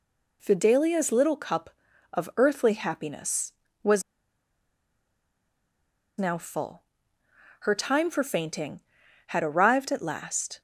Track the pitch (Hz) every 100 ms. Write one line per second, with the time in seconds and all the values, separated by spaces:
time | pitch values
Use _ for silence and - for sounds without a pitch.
0 | _ _ _ _ - 185 214 254 320 339
1 | - 226 302 294 - 165 - _ _ _
2 | _ - 175 - 277 285 233 214 - 160
3 | 151 139 - - - _ _ _ 202 208
4 | - _ _ _ _ _ _ _ _ _
5 | _ _ _ _ _ _ _ _ _ _
6 | _ - 185 170 - 160 139 175 _ _
7 | _ _ _ _ - - - 208 - 277
8 | 339 311 269 175 160 - 151 170 _ _
9 | _ _ _ 175 156 151 202 262 269 285
10 | 165 143 165 - - -